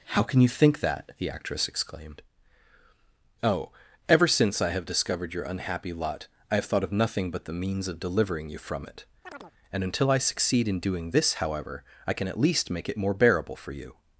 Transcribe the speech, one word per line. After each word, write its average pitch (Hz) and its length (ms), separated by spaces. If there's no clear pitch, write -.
"How - 160
can 127 180
you 123 60
think 147 320
that?" - 400
the 87 100
actress - 400
exclaimed. 76 540
"Oh! 98 300
Ever 165 220
since - 320
I 90 80
have 85 160
discovered 85 480
your 85 100
unhappy 90 480
lot, 82 380
I 110 60
have 104 100
thought 98 200
of 90 80
nothing 101 380
but 85 120
the 82 100
means 95 360
of 80 100
delivering 90 500
you 76 100
from - 260
it, - 200
and 98 100
until 95 260
I 135 100
succeed 120 500
in 92 100
doing 85 320
this, 147 240
however, 76 480
I 98 60
can 95 160
at 87 100
least 151 320
make 85 160
it - 100
more 101 160
bearable 95 440
for - 160
you." 67 240